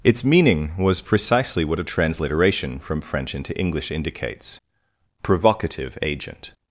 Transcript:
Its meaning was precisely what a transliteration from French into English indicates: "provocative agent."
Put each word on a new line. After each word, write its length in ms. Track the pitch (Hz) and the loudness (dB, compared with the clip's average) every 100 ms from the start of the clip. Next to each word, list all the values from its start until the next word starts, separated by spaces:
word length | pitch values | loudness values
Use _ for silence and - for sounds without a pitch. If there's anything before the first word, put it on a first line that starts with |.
Its 220 | 110 110 | 4 2
meaning 460 | 127 170 156 80 76 87 | 4 6 6 2 -2 0
was 200 | 95 90 | 2 2
precisely 640 | - 107 - 120 131 - | 2 0 4 2 2 -2
what 160 | 78 80 | 0 -2
a 40 | |
transliteration 960 | 73 - 80 80 73 78 92 - 69 64 | -2 0 0 0 -2 2 2 2 -6 -8
from 220 | - 78 | -6 -6
French 340 | - 73 67 | -4 -6 -6
into 200 | 67 69 - | -8 -8 -2
English 340 | 92 76 - | -2 -2 -4
indicates: 680 | 80 78 - 60 - - - _ _ _ _ _ _ | -6 -6 -6 -8 -8 -12 -12 _ _ _ _ _ _
"provocative 760 | - 92 110 104 80 - 65 - | 0 4 4 2 -4 -4 -8 -4
agent." 520 | 78 73 - - - _ _ | -4 -4 -8 -14 -20 _ _